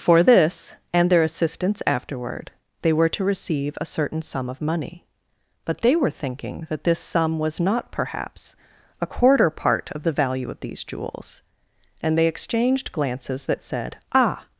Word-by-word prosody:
For 170 0 +7
this, 175 -6 +5 0.2
and 175 +1 +4
their 170 -2 +7
assistance 170 +5 0
afterward, 125 -1 -3 0.3
they 165 -1 +3
were 165 +1 +4
to 195 - -2
receive 165 -7 -1
a - - -2
certain 160 0 -2
sum 130 -5 -4
of 130 +4 -8
money. 165 +2 -3 0.6
But - - -3
they 245 +6 +5
were 290 -7 +2
thinking 145 +4 -7
that 155 - -5
this 170 -1 +2
sum 160 -2 0
was 155 +2 -1
not, 205 +7 0
perhaps, - - -5 0.5
a - - -1
quarter 255 -8 +5
part 155 - 0
of 150 0 -8
the 165 - +2
value 130 -3 -1
of - - -9
these - - -6
jewels, - - -8 0.6
and 160 0 +1
they 165 0 +5
exchanged 245 +10 0
glances 135 -2 -3
that - - -1
said: - - -5 0.2
"Ah! - - +3
165 Hz, 170 wpm, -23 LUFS, 150-180 Hz, 0.6 s, For